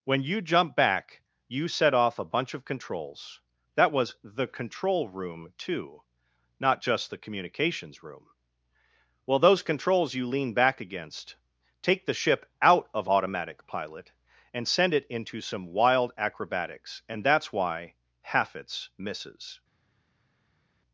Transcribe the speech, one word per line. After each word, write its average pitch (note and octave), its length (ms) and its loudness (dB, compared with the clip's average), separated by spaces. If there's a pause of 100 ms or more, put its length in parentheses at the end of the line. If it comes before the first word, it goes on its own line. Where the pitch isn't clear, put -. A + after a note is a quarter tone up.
When C3+ 200 2
you F#3 180 -2
jump E3+ 340 2
back, G2+ 460 2 (260)
you C#3 200 -4
set D3+ 260 4
off A#2+ 240 4
a B2 80 -6
bunch B2+ 300 -2
of C3+ 100 -12
controls. F2+ 760 -10 (360)
That E3 160 4
was C3 320 0
the A2+ 240 -4
control D#3 600 -4
room, F2 420 -8 (100)
too, D#2 420 -8 (580)
not C3 220 0
just A#2 300 -2
the G2+ 80 -12
communications G2+ 800 -6
room. C#2+ 220 -18 (1040)
Well, C3 140 2
those F3+ 200 8
controls E3 540 0
you B2+ 140 -4
lean C3 240 -2
back B2+ 260 4
against F2 560 -12 (480)
take F#3+ 220 2
the C#3 80 -2
ship - 320 0 (160)
out E3 340 6
of F#2+ 140 -2
automatic F#2 580 0
pilot D#2+ 460 -10 (400)
and A#2+ 160 -6
send F3+ 240 2
it C#3 160 0
into A2+ 320 -8
some G2 260 -8
wild A#2+ 500 2
acrobatics F#2 920 -6
and A2 160 -8
that's D3 260 2
why E2+ 440 -4 (280)
Hafitz - 760 -4
misses. - 600 -12 (1400)